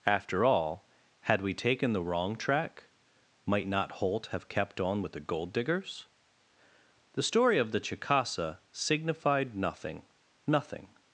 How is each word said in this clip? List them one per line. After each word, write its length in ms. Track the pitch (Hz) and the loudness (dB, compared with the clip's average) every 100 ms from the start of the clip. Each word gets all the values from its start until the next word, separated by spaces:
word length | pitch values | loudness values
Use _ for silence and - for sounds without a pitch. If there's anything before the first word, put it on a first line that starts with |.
After 380 | - 101 - 92 | 4 2 0 2
all, 440 | 123 104 78 87 _ _ _ _ | 4 4 0 -6 _ _ _ _
had 200 | - 107 | 2 2
we 120 | 98 | 2
taken 400 | 92 123 131 127 | 0 0 0 0
the 100 | 101 | 0
wrong 320 | 87 87 92 | 0 0 -2
track? 500 | 110 - 139 165 - - _ _ _ _ _ | -2 0 0 -2 -12 -20 _ _ _ _ _
Might 220 | - 101 98 | 0 0 2
not 260 | 98 95 | -2 -2
Holt 360 | - 95 107 - | -2 -2 -2 -4
have 200 | 92 - | -8 -4
kept 320 | - 101 - | -2 -2 -2
on 220 | 92 101 | -2 -2
with 100 | 87 | -4
the 80 | 78 | -8
gold 320 | 76 80 87 | -6 -4 -2
diggers? 540 | 113 123 180 190 - - _ _ _ _ _ _ _ _ _ _ | -4 -2 -4 -6 -16 -18 _ _ _ _ _ _ _ _ _ _
The 80 | - | -4
story 360 | - 226 247 180 | 0 4 4 4
of 140 | 110 | 2
the 80 | 110 | -2
Chicasa 800 | - 110 - 143 120 - 82 73 _ | -2 -8 0 0 2 -4 -4 -6 _
signified 840 | - - 156 160 156 147 139 135 101 | -8 -2 0 0 0 0 2 -2 -2
nothing 500 | 92 - 82 82 _ _ _ _ - | -2 -2 -10 -10 _ _ _ _ 0
nothing. 440 | 147 - - - _ _ | 0 0 -14 -14 _ _